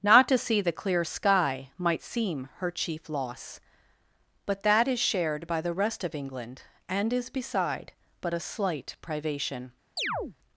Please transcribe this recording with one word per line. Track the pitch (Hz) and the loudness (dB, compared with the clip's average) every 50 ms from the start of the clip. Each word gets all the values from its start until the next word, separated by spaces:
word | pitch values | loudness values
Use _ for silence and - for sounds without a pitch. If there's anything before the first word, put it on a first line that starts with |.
| - | 8
Not | 208 214 247 262 - | 10 10 10 10 8
to | 269 | 2
see | 240 - - 226 208 | 2 2 2 0 2
the | 180 175 | 2 0
clear | 165 - - 202 185 175 165 | -2 0 -2 0 2 2 0
sky | - - - - 202 196 185 160 139 135 131 135 131 _ | -2 -6 0 2 4 4 6 4 2 0 -4 -8 -14 _
might | - 180 175 165 - | 0 0 2 2 0
seem | - - - 240 226 202 160 135 127 131 - | -4 -6 -4 -2 -2 0 -2 -4 -6 -8 -10
her | - 185 170 | -6 -6 -6
chief | - - - - 156 156 _ | -4 -4 -6 -6 -6 -8 _
loss, | - 151 143 131 120 123 - - - - - _ _ _ _ _ _ _ _ _ _ _ _ _ _ _ _ _ | -6 -4 -4 -4 -4 -6 -10 -14 -16 -16 -18 _ _ _ _ _ _ _ _ _ _ _ _ _ _ _ _ _
but | - 202 196 - | -4 -4 0 2
that | 214 208 220 240 | 4 4 4 4
is | 269 254 226 | 2 0 0
shared | - - - 190 170 156 151 151 160 | 0 0 0 0 0 0 -2 -2 -2
by | 165 170 160 | -2 -4 -2
the | 160 175 170 | -2 -2 0
rest | 180 202 226 - - - | 0 0 -2 -2 -4 -6
of | 165 - | -4 -4
England, | 147 139 135 135 127 117 117 127 - - - _ _ _ - | -4 -6 -6 -6 -8 -8 -8 -12 -16 -18 -20 _ _ _ -4
and | 185 202 208 226 247 | -2 0 0 0 0
is, | 247 240 - | 0 -2 -2
beside, | - 269 240 - - 196 180 151 135 135 - - _ _ _ _ _ _ | -6 -6 -6 -2 -2 -2 0 0 -2 -6 -8 -16 _ _ _ _ _ _
but | - 170 170 | -4 -2 -2
a | 170 | -2
slight | - - - - 202 185 160 139 - - - _ | -4 -6 -4 -2 -2 0 -2 -4 -8 -12 -16 _
privation. | - - 156 151 147 156 147 143 - - 139 123 123 127 _ _ _ _ _ - - 784 - 605 403 240 165 _ _ _ _ | -8 -6 -6 -4 -2 -4 -4 -2 -4 -6 -6 -8 -10 -12 _ _ _ _ _ -6 -4 -2 -2 -4 -4 -6 -10 _ _ _ _